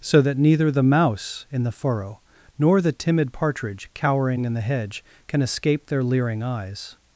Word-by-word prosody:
So 155 Hz, -, +6 dB
that 140 Hz, 0 st, 0 dB
neither 155 Hz, +2 st, +5 dB
the 140 Hz, -1 st, +1 dB
mouse 135 Hz, -, +2 dB
in 130 Hz, -3 st, -2 dB
the 120 Hz, -, -2 dB
furrow 110 Hz, -3 st, -5 dB, 0.4 s
nor 175 Hz, +6 st, +5 dB
the 165 Hz, -3 st, +2 dB
timid 155 Hz, -2 st, 0 dB
partridge 125 Hz, -, -5 dB
cowering 135 Hz, -4 st, 0 dB
in 120 Hz, -, -3 dB
the 115 Hz, -, -3 dB
hedge 115 Hz, -2 st, -4 dB, 0.2 s
can 145 Hz, -, 0 dB
escape 145 Hz, +4 st, -1 dB
their 135 Hz, -3 st, -1 dB
leering 120 Hz, -3 st, -1 dB
eyes. 100 Hz, -6 st, -8 dB
130 Hz, 175 wpm, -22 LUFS, 115-150 Hz, 0.4 s, So